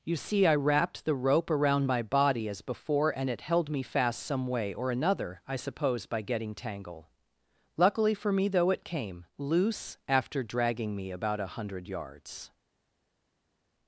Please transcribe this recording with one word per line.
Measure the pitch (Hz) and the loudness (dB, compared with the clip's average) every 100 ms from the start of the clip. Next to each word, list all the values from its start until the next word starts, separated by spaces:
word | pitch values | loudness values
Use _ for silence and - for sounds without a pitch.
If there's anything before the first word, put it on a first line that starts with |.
You | - | -2
see | 165 - 208 180 | -4 0 4 6
I | |
wrapped | 147 139 147 170 - | 6 4 2 2 -2
the | - | -2
rope | 135 131 151 165 | 0 4 2 2
around | 147 143 143 | 2 4 4
my | 135 123 | 2 0
body | 110 139 143 127 107 | 2 2 4 2 -4
as | 101 | -6
before | - 123 - 143 151 | -6 -6 0 2 2
and | 131 131 | 0 -4
it | 113 | -4
held | - 170 151 | 0 0 2
me | 147 | -4
fast | 127 143 123 - | -2 0 0 -2
some | - 135 127 | -4 -2 0
way | 123 104 | 0 -2
or | 95 127 | -2 -2
another; | 123 160 170 95 90 - | 0 0 0 -4 -8 -8
I | |
suppose | 135 - - 143 120 | -6 -6 -2 0 0
by | - 113 | -2 -6
getting | 101 113 110 | -2 -4 -4
tangle. | 107 113 101 92 82 - _ _ _ _ _ _ - | -6 -8 -8 -10 -14 -16 _ _ _ _ _ _ 2
Luckily | 185 226 214 | 2 4 0
for | 208 214 | 2 0
me | 196 196 | 2 2
though | 180 175 | 2 2
it | 190 | 0
came | - 165 104 87 87 - | -4 -6 -6 -10 -14 -8
loose | 143 165 208 214 - - - | 0 2 2 -2 -10 -14 0
after | 135 - 143 | 0 2 -6
dragging | 113 120 120 117 107 | -2 0 0 0 -4
me | 101 95 | -4 -6
about | 90 107 104 | -4 -2 -2
a | 95 | -4
hundred | - 104 95 90 | -6 -6 -6 -6
yards. | 92 69 73 - - - _ _ _ _ _ _ _ _ _ _ _ _ _ | -6 -6 -12 -16 -16 -16 _ _ _ _ _ _ _ _ _ _ _ _ _